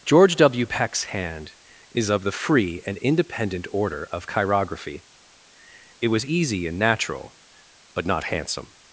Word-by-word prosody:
George 175 +4 +8
W. 130 -7 +5
Peck's 115 - -1
hand 80 -6 -7 0.4
is 115 -3 -1
of 105 -2 +2
the 100 - -1
free 95 - +1
and 100 +1 -5
independent 115 - -1
order 100 0 -3
of - - -7
chirography. 100 -2 -1 1.0
It - - +2
was 110 +2 +1
easy 145 - 0
and 85 +3 -6
natural, 110 0 +1 0.6
but - - -3
not - - 0
handsome. - - -4
105 Hz, 140 wpm, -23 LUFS, 95-135 Hz, 1.0 s, George